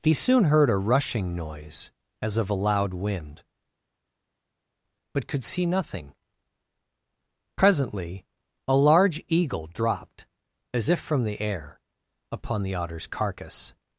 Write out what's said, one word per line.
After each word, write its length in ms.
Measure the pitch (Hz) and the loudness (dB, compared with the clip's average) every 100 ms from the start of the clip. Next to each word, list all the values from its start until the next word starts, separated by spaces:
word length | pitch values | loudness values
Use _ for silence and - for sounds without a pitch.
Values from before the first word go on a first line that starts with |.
He 100 | 156 | 2
soon 320 | 151 - 254 | 2 4 4
heard 240 | 165 151 143 | 6 6 4
a 80 | 98 | 4
rushing 580 | 101 131 - - 92 | 2 2 2 -2 -2
noise 560 | 87 78 76 78 - - _ _ _ | -4 -6 -10 -8 -6 -6 _ _ _
as 140 | 110 104 | -2 -2
of 120 | 101 | 0
a 60 | |
loud 360 | 98 104 101 101 | 0 2 2 0
wind, 520 | 90 101 95 76 71 _ _ _ _ _ _ _ _ _ _ _ _ _ _ _ _ _ | -2 -4 -4 -6 -16 _ _ _ _ _ _ _ _ _ _ _ _ _ _ _ _ _
but 160 | 143 - | -8 -4
could 160 | 139 | -4
see 200 | - - | 0 0
nothing. 480 | 175 185 - 90 71 _ _ _ _ _ _ _ _ _ _ _ _ _ _ | 0 0 -2 -10 -10 _ _ _ _ _ _ _ _ _ _ _ _ _ _
Presently 720 | - 196 160 127 101 85 95 _ _ _ _ - | 2 4 4 -2 -4 -8 -10 _ _ _ _ 0
a 100 | 135 | 4
large 460 | 143 165 196 147 - | 6 6 4 0 -2
eagle 400 | 165 160 87 80 | 0 0 -4 -8
dropped, 580 | 85 113 95 - - - _ _ _ _ | -4 -2 -2 -8 -20 -20 _ _ _ _
as 160 | 123 110 | -2 0
if 100 | 170 | -2
from 240 | - 143 | 0 -2
the 180 | 110 104 | -2 -2
air, 380 | 107 90 71 - _ _ _ _ _ | -4 -4 -8 -18 _ _ _ _ _
upon 300 | 117 - 107 | -10 -4 -4
the 120 | 98 | -2
otter's 320 | 92 85 82 - | -4 -4 -8 -10
carcass. 680 | - 104 - 82 - - _ _ | -4 -4 -4 -8 -8 -10 _ _